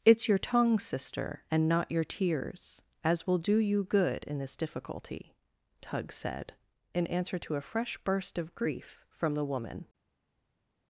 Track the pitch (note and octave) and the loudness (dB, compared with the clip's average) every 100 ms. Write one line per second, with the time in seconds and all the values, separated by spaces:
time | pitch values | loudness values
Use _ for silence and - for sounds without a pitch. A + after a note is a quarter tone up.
0 | - A3 - G3 - A#3+ A#3 A3 - C3+ | 8 8 6 2 4 2 4 4 2 -2
1 | - - - - _ D#3+ D#3+ E3+ - E3 | -4 -4 -6 -8 _ 2 4 2 2 -2
2 | D#3+ - F#3 D3+ - - - - _ _ | -2 0 0 0 -4 -8 -12 -12 _ _
3 | D#3+ E3+ - F3+ E3+ G#3+ G#3+ G3+ F#3+ G3+ | 0 2 2 0 2 2 2 0 2 2
4 | D#3+ A2+ - D3 C3+ - D#3 - - - | 2 0 -4 -6 -6 -4 -4 -6 -8 -10
5 | - - - _ _ _ _ _ - B2+ | -8 -12 -12 _ _ _ _ _ -6 -6
6 | - - - C2+ - - _ _ _ F3+ | -6 -8 -6 -8 -10 -16 _ _ _ -4
7 | E3+ F3+ F3+ F3 - D3 - A3 A#3+ - | -2 -2 -4 -6 -4 -6 -4 -6 -6 -6
8 | - G3 - - E3 - D#3+ C3 - - | -2 -2 -2 -6 -8 -4 -4 -4 -12 -20
9 | _ _ D#3+ D3 C#3+ C3 A2+ - - _ | _ _ -2 0 -2 -4 -6 -10 -12 _
10 | _ _ _ _ _ _ _ _ _ | _ _ _ _ _ _ _ _ _